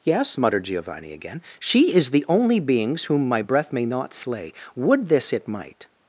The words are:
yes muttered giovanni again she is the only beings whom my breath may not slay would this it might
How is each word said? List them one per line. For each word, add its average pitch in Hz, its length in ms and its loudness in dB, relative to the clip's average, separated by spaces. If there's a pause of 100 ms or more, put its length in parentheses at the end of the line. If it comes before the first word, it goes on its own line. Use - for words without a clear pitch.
yes - 360 0
muttered 104 280 2
giovanni 80 480 -8
again 85 280 -12 (180)
she 294 340 2
is 165 160 4
the 143 200 2
only 226 300 4
beings 131 460 0
whom 143 240 0
my 120 140 2
breath 131 320 0
may 120 140 -2
not 123 280 -4
slay 104 400 -8 (220)
would 202 340 2
this 139 240 2
it 113 140 -4
might 92 400 -10 (220)